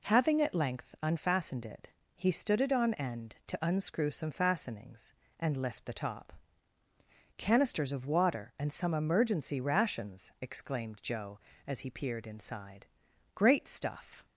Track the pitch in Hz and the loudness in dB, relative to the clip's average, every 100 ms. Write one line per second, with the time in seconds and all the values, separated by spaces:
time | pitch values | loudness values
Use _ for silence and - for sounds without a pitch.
0 | - 220 240 202 - 175 139 127 - - | 6 4 6 2 2 2 0 -2 -10 -6
1 | 156 165 - 185 - 127 110 - - _ | -2 0 2 0 0 -6 -8 -12 -16 _
2 | _ _ 185 - - 208 262 262 233 - | _ _ 0 2 2 2 4 2 2 0
3 | 131 120 113 - - - 165 190 - - | -2 -4 -10 -14 -8 -2 0 0 0 0
4 | 151 - 156 - 180 180 - 104 110 110 | 0 0 -4 0 0 2 -2 -8 -12 -16
5 | - _ _ _ 165 135 131 - - - | -20 _ _ _ -2 0 -2 -4 -10 -4
6 | 135 107 - - _ _ _ _ _ _ | -4 -4 -12 -20 _ _ _ _ _ _
7 | _ - _ - - 240 277 - 135 135 | _ -20 _ -8 4 4 4 2 -2 -2
8 | 131 160 185 123 110 - 147 - 175 160 | 0 2 2 0 -10 -4 -2 0 0 0
9 | 156 175 233 180 - 139 135 160 233 - | 2 4 4 2 0 -2 0 2 0 -2
10 | 104 92 - _ 127 - - 131 113 107 | -8 -8 -12 _ -4 -4 -2 -6 -6 -8
11 | - 113 101 104 - - - 139 135 - | -6 -4 -6 -12 -18 -16 -6 -4 -4 -4
12 | 135 117 113 107 - 110 98 98 - _ | -4 -4 -8 -8 -6 -6 -8 -16 -20 _
13 | _ _ _ - 214 285 - - 143 - | _ _ _ 4 6 6 2 0 0 -4
14 | - - - | -16 -20 -20